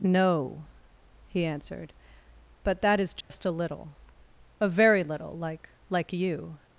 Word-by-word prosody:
"No," 180 -6 +3 0.6
he 180 -3 -1
answered. 150 -2 -7 0.7
"But 190 -1 0
that 205 -1 +5
is 190 -4 0
just - - -10
a 185 - +2
little, 160 -3 -6 0.6
a 210 - +3
very 210 0 +7
little, 155 +1 -8
like 160 -1 -7 0.2
like 180 -1 -1
you." 165 -4 -3
175 Hz, 135 wpm, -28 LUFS, 160-190 Hz, 0.7 s, very